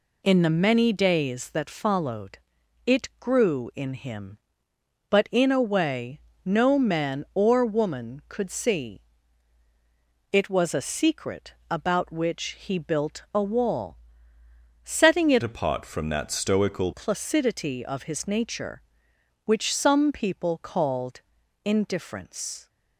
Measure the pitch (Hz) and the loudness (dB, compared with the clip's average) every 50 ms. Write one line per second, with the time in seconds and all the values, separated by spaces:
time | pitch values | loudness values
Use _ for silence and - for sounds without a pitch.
0 | _ _ _ _ - 196 190 180 170 160 160 165 185 208 233 233 233 233 214 - | _ _ _ _ 2 4 6 6 6 4 4 4 4 4 4 4 4 2 2 2
1 | 196 185 175 160 147 131 123 127 - - - 160 147 - - - - 214 202 185 | 2 4 4 2 0 -2 -4 -8 -10 -6 -4 -4 -4 -4 -10 -4 -2 0 0 0
2 | 160 131 113 107 101 98 - _ _ _ _ _ _ _ _ _ _ - 254 254 | -2 -4 -6 -6 -10 -14 -18 _ _ _ _ _ _ _ _ _ _ 2 2 2
3 | - - _ _ - 240 262 254 226 180 147 127 120 - _ 135 139 135 131 127 | 0 -8 _ _ -4 0 4 4 4 4 2 -2 -4 -6 _ -8 -6 -6 -8 -8
4 | - 131 110 104 101 95 107 _ _ _ _ _ _ _ _ _ _ _ _ _ | -8 -10 -8 -8 -10 -12 -16 _ _ _ _ _ _ _ _ _ _ _ _ _
5 | _ _ 202 202 220 - - 233 262 269 269 262 247 208 208 190 170 147 131 123 | _ _ 4 4 4 4 2 2 2 4 2 2 0 2 2 0 2 0 -2 -4
6 | 120 123 147 - - _ _ _ _ 185 196 220 240 269 285 285 262 214 175 156 | -6 -10 -12 -16 -20 _ _ _ _ 0 2 4 4 4 4 4 2 2 2 0
7 | 147 139 135 143 147 _ _ 190 202 226 247 254 247 226 196 226 220 196 143 123 | 0 -2 -4 -6 -8 _ _ 2 4 4 4 4 2 0 0 0 0 0 -2 -6
8 | 117 113 127 151 _ _ - - 202 185 - - - 247 208 160 127 113 95 - | -8 -10 -12 -14 _ _ -6 -6 -6 -6 -6 -2 0 0 0 0 -4 -8 -14 -18
9 | _ _ _ _ _ _ _ _ _ _ _ _ _ _ _ _ _ _ _ _ | _ _ _ _ _ _ _ _ _ _ _ _ _ _ _ _ _ _ _ _
10 | _ _ _ _ _ _ - 196 190 - 190 185 175 165 - 139 - - - - | _ _ _ _ _ _ 2 2 2 2 0 0 0 2 -2 -4 -4 -4 -4 0
11 | - 320 302 - - 127 92 - _ - - _ _ _ 165 160 _ 180 180 180 | 0 0 0 0 -8 -10 -10 -10 _ -20 -20 _ _ _ -6 -4 _ 0 0 0
12 | - - 165 165 165 170 165 - - - - - - - 196 180 143 - 165 147 | 0 -2 -4 -4 -2 -4 -4 -4 -10 -10 -10 -12 -6 -4 -4 -4 -2 -2 0 0
13 | 147 156 _ - - _ - 208 202 196 214 240 247 226 170 123 101 85 - - | 0 -2 _ -12 -18 _ -2 -2 -2 0 0 0 0 0 -2 -2 -6 -8 -12 -20
14 | - - _ _ - _ _ _ - - - - _ _ _ _ _ - - - | -20 -20 _ _ -20 _ _ _ -20 -20 -20 -20 _ _ _ _ _ -10 2 6
15 | 330 320 320 349 330 302 269 233 117 110 113 - - 80 67 - - - - - | 6 6 6 4 2 4 4 2 2 -2 -4 -2 -2 0 0 -2 -6 -8 -6 -4
16 | 78 78 76 76 60 - - - - - 98 95 101 98 - - 95 90 - - | -2 -2 -2 -2 -4 -4 -6 -6 0 2 2 4 2 2 0 -2 -2 -2 -2 -4
17 | - - 196 - - - - 311 254 240 - - - 151 127 123 117 - 135 135 | -4 -4 -4 -4 -4 -2 0 0 0 0 -2 -2 -6 -6 -6 -6 -8 -8 -8 -8
18 | - - 151 - - 196 202 220 233 - - - 117 78 57 - _ _ _ _ | -6 -8 -8 -6 -4 -4 -2 -4 -4 -4 -6 -8 -8 -10 -10 -14 _ _ _ _
19 | _ _ _ _ _ _ _ _ _ - 220 214 - - - - - 285 285 285 | _ _ _ _ _ _ _ _ _ 0 0 2 2 -4 -4 2 4 4 4 4
20 | 294 294 269 - - 196 262 _ - 170 165 - - - - 185 156 139 131 127 | 2 2 0 -2 -4 -4 -4 _ -4 -4 -4 -4 -8 -6 -2 0 0 0 0 -4
21 | 127 127 - - _ _ _ _ _ _ _ _ _ 202 214 214 202 - 196 165 | -6 -8 -10 -16 _ _ _ _ _ _ _ _ _ 0 0 0 0 -2 -4 -6
22 | - - - 98 87 - - - - - - - - _ _ _ _ _ _ | -6 -8 -12 -12 -12 -14 -12 -12 -10 -10 -12 -14 -18 _ _ _ _ _ _